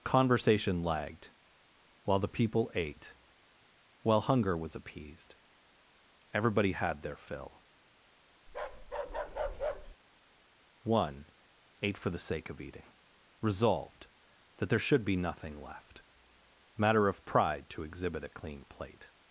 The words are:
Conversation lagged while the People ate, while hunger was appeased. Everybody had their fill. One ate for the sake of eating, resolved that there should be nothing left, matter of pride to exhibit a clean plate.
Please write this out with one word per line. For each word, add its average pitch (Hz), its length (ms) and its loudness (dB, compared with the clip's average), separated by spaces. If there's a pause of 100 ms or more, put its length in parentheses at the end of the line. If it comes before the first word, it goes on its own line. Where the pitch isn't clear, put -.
Conversation 113 760 4
lagged 80 500 -4 (720)
while 98 140 4
the 98 100 2
People 113 460 2
ate, 78 400 -4 (880)
while 110 200 4
hunger 104 360 2
was 80 180 -6
appeased. - 600 -14 (1000)
Everybody 104 380 4
had 80 320 -2
their 73 120 -6
fill. - 460 -12 (3250)
One 80 480 0 (500)
ate 101 160 -2
for - 140 -2
the 85 80 -4
sake - 320 -6
of 67 100 -14
eating, - 320 -16 (480)
resolved 104 640 0 (520)
that 95 120 -2
there 117 100 4
should 135 240 4
be 101 120 2
nothing 80 460 -4
left, - 420 -18 (720)
matter 107 320 4
of - 160 -2
pride 78 460 0
to 82 140 -10
exhibit 80 420 -6
a 73 40 -12
clean 71 360 -12
plate. - 460 -14 (180)